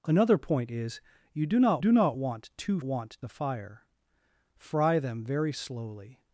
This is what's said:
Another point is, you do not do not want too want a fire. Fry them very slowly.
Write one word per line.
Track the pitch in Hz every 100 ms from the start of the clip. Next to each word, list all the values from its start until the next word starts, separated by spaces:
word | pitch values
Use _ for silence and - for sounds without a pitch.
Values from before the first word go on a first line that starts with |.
Another | - 165 226 185
point | - 143 120
is, | 117 113 - _ _ _
you | 147
do | 151 226
not | 247 151
do | 196
not | 233 175 127
want | 131 113 - -
too | - 190
want | 135 127 113 -
a | 117
fire. | - 143 123 98 113 _ _ _ _ _ _ _ _
Fry | - 156 156 165
them | 135 117
very | 113 143 156
slowly. | 139 - 123 113 104 101 131 _